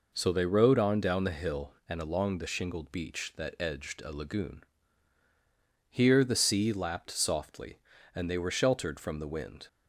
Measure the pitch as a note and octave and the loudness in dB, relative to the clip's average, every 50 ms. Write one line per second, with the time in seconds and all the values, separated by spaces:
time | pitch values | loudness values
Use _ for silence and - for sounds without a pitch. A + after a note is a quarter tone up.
0 | _ _ _ - - F#2+ E2+ F#2 F2+ F2 F#2+ G#2 A2+ B2+ C3+ A#2+ G#2+ G2+ G#2 G#2+ | _ _ _ -2 0 2 2 2 2 4 6 6 8 8 8 6 4 4 2 2
1 | F#2+ F#2 F2 F#2+ F#2+ F#2 E2 D2 F2 E2+ D2 C#2+ C#2+ - _ _ _ - F2 D#2+ | 2 2 2 2 0 -2 -2 -2 -4 -4 -4 -4 -8 -10 _ _ _ -10 -8 -6
2 | E2 D2+ E2 F2+ G2 G2+ G2 E2+ E2 - - - F#2 F2+ F2 E2+ D2+ - - E2+ | -4 -2 0 0 0 0 -2 -4 -4 -6 -6 -4 -4 -4 -4 -6 -8 -6 -6 -6
3 | D#2+ - - - - - _ - D#2+ D2 - - F2 E2 D2 C#2+ - - - - | -6 -6 -8 -10 -10 -10 _ -8 -8 -8 -6 -4 -4 -4 -4 -6 -10 -12 -12 -10
4 | - D#2 D2+ D2 D2+ D2+ - G#2 F2+ C2+ C2+ C2+ - _ _ _ _ _ _ _ | -10 -10 -8 -8 -8 -4 -4 -4 -4 -4 -8 -14 -20 _ _ _ _ _ _ _
5 | _ _ _ _ _ _ _ _ _ _ _ _ _ _ _ _ _ _ _ - | _ _ _ _ _ _ _ _ _ _ _ _ _ _ _ _ _ _ _ 4
6 | B2 B2+ C3 C3+ C3+ A#2+ A#2 - - - G#2+ G2+ G#2+ A2+ G#2+ F#2+ F2+ E2+ F2 F2 | 6 8 8 6 6 4 2 2 2 2 2 2 2 0 0 -2 -4 -4 -4 -6
7 | _ - - - - - E2 D2+ - - - - B1 - - _ _ _ - - | _ -10 -4 -2 0 0 0 -2 -2 -8 -14 -14 -14 -14 -14 _ _ _ -20 -20
8 | - - _ F#2 F2+ E2+ F2+ F2+ F2 F2+ - - C#3 C3 B2+ - - E2 D2 - | -20 -12 _ -6 -4 -2 -2 -2 -2 -2 0 2 4 4 4 2 -2 -6 -6 -6
9 | - F2+ D#2 D2 D#2 D2 D#2 D#2 B1+ G1+ - - - - _ _ _ | -6 -6 -6 -6 -6 -6 -6 -6 -6 -8 -12 -18 -20 -20 _ _ _